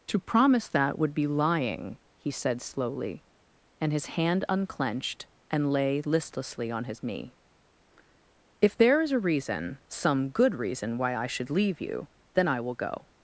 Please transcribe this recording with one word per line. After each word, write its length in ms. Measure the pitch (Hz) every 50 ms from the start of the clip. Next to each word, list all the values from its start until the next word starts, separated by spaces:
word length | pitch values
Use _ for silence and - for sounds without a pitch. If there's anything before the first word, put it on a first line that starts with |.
| _
"To 120 | - - 190
promise 480 | _ - - 226 262 285 262 240 -
that 320 | - - 147 139 143 - -
would 140 | 156 151 147
be 140 | 151 147
lying," 720 | 147 147 147 147 160 170 160 131 110 85 - - 98 - - _ _ _
he 140 | _ _ 147
said 300 | 131 - - 135 120 120
slowly, 640 | - - - 139 127 120 135 131 117 107 87 - _ _ _ _ _ _ _ _ _ _ _ _
and 120 | 160 151
his 260 | 151 151 - - -
hand 260 | - 165 165 180 190 - -
unclenched 760 | 185 190 196 - - - 135 120 104 131 - - - - - _ _ _ _ _
and 200 | - 147 147 139
lay 300 | 139 139 139 139 139 143
listlessly 720 | 147 151 156 160 156 - - 139 131 - - - 117 113
on 140 | 117 113 117
his 180 | 117 110 - -
knee. 320 | 117 101 67 - - _ _ _ _ _ _ _ _ _ _ _ _ _ - _ _ _ _ _ _ _ _ _ _ _ _
"If 140 | - 202 -
there 260 | - 226 240 277 311
is 100 | 330 294
a 80 | 277 247
reason 600 | 196 180 160 139 - - 104 78 85 87 147 - _ _
some 400 | - - - 160 143 135 135 135
good 260 | 135 - 247 262 185
reason 420 | 120 120 95 107 - - 113 117
why 180 | 120 127 123 127
I 120 | 113 120
should 220 | 127 - - 127 135
leave 320 | 143 175 - 202 170 -
you 260 | - - - 64 - - _ _ _ _ _
then 140 | 185 180
I 140 | 160 135 120
will 140 | 117 123 123
go." 320 | - 107 - - - - _ _ _